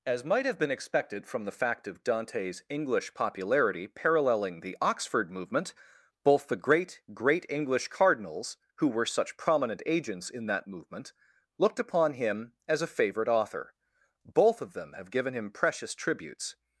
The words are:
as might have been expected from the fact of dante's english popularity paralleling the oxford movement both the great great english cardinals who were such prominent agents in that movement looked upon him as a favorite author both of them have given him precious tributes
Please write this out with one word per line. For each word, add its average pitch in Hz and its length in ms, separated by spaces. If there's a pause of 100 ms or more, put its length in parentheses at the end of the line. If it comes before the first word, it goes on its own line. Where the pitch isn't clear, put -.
as 123 200
might 233 220
have 226 100
been 147 140
expected - 560
from 113 180
the 101 60
fact - 360
of 90 160
dante's 113 680
english 143 440
popularity 101 760
paralleling 113 760
the 92 200
oxford 143 480
movement 101 460 (480)
both 143 240
the - 80
great 156 480 (100)
great 139 360
english 135 380
cardinals 113 720 (200)
who 156 100
were 113 180
such - 320
prominent 135 480
agents 120 460
in 113 160
that 101 200
movement 95 460 (460)
looked 190 180
upon 160 380
him 113 380 (140)
as 156 140
a 165 60
favorite 110 420
author 104 460 (500)
both 220 340
of 101 140
them 78 200
have 92 180
given 127 240
him 107 160
precious - 420
tributes - 640 (240)